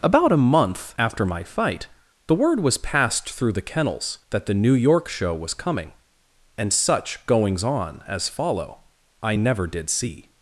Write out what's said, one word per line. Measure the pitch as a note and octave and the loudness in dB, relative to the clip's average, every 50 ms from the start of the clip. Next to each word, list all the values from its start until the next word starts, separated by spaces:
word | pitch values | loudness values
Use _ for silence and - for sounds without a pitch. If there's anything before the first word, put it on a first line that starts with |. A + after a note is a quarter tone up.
| - | 2
About | E3+ G3+ D4+ F4 D4+ | 4 4 4 4 6
a | F3+ | 4
month | D3 B2+ B2 C#3+ D#3+ B2+ F#2 F2+ - - - - | 4 6 6 6 4 4 2 -2 -8 -10 -10 -2
after | - A#2 A2+ - - G#2+ | -2 -2 -2 0 0 -2
my | F#2 F2 E2+ F2 | 0 0 -4 -8
fight, | - - - A3+ D#3+ F2+ D#2+ - - - _ _ _ _ _ _ | -6 -4 -2 0 0 -2 -4 -10 -16 -18 _ _ _ _ _ _
the | - D#3+ | 0 2
word | F#3 C#4 E4+ E4 A#3 | 4 4 2 2 2
was | E3 C3 - | 2 0 0
passed | - - - - C#3+ C3 A#2 - - - - | 0 -4 -2 2 2 2 2 0 -4 -6 -8
through | - - B2+ A#2 | -4 -2 0 0
the | G2 G2 | 0 -2
kennels | - - - D#3+ D3+ A2+ D2+ - - - - - _ _ | -6 -4 -2 -2 0 0 -2 -4 -8 -10 -10 -12 _ _
that | - G#2 - | -4 -4 -2
the | - G2+ | 0 0
New | G2 G#2+ A#2+ | 2 4 4
York | C3+ B2+ A#2 C#3 D#3+ E3+ D#3+ - | 4 4 6 4 4 4 2 -4
Show | - - G2 F2 E2 | -8 -4 -4 -4 -4
was | D#2+ D#2+ D#2+ - | -4 -6 -8 -10
coming, | - - F3+ E3 F#2+ D#2+ E2 - _ _ _ _ _ _ _ _ _ _ _ _ | -6 -4 -4 -4 -4 -6 -10 -16 _ _ _ _ _ _ _ _ _ _ _ _
and | - G#2+ G#2 | -6 -4 -2
such | - - - - D#3 G#2+ - - - - _ | -2 0 0 0 0 0 -2 -8 -14 -12 _
goings | - B2 A2+ G#2+ G2 F#2+ F2 G2 | 2 2 4 4 2 0 0 -2
on | B2 C#3+ B2+ F2+ D#2 C#2+ D2 - | -2 -2 -2 -4 -6 -8 -14 -10
as | - G2 G2 - - | -8 -6 -6 -6 -6
follow | - - D3+ E3 B2 F2 D2 - - - _ _ _ _ _ _ _ _ | -6 -4 -4 -2 -2 -4 -6 -8 -12 -20 _ _ _ _ _ _ _ _
I | - A2 G#2+ | -4 -2 -2
never | G#2+ A2 B2 B2+ G2 F2+ | 0 0 0 0 0 -2
did | E2 E2+ E2+ D#2+ D#2+ | -4 -4 -6 -6 -4
see. | - - B2 A#2 D2 B1 - _ _ _ | -4 -4 -4 -6 -10 -12 -20 _ _ _